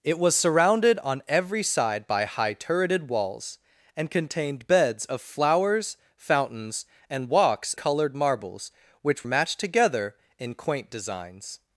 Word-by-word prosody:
It 160 +2 0
was 175 -1 +4
surrounded 205 +8 +5
on 135 0 -4
every 205 +4 +1
side 105 - 0
by 105 +1 +1
high 105 0 -2
turreted 180 - -1
walls, 100 -5 -4 0.4
and 155 +1 -4
contained 145 -6 -3
beds 115 -9 +3
of 130 -2 -6
flowers, 195 +8 +1 0.2
fountains 115 -7 -2 0.2
and 135 -2 -5
walks 195 +8 +3
colored 145 -1 -1
marbles 140 -6 -3 0.3
which 145 -4 -1
matched 135 +7 0
together 205 - +1 0.2
in 120 -1 -9
quaint 140 0 -5
designs. 95 -4 -10
145 Hz, 135 wpm, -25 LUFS, 115-175 Hz, 0.4 s, surrounded